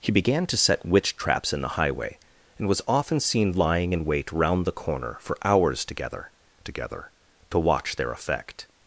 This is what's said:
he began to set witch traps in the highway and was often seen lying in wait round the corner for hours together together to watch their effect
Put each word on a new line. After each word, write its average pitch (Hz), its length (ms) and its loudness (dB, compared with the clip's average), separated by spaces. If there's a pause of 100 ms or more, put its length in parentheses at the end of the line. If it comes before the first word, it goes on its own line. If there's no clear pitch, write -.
he - 100 0
began 123 360 2
to - 100 -2
set - 260 2
witch 90 320 2
traps - 380 -2
in 71 80 -2
the 64 80 -4
highway 65 480 -4 (400)
and 107 100 -4
was 98 200 2
often 139 320 0
seen 107 340 2
lying 87 400 2
in 85 100 -2
wait 73 280 -2
round 82 340 2
the 87 60 0
corner 64 500 -6
for - 220 -6
hours 90 420 2
together - 460 -8 (320)
together - 480 -10 (400)
to 90 80 2
watch 80 360 2
their 64 160 -2
effect - 560 -6 (200)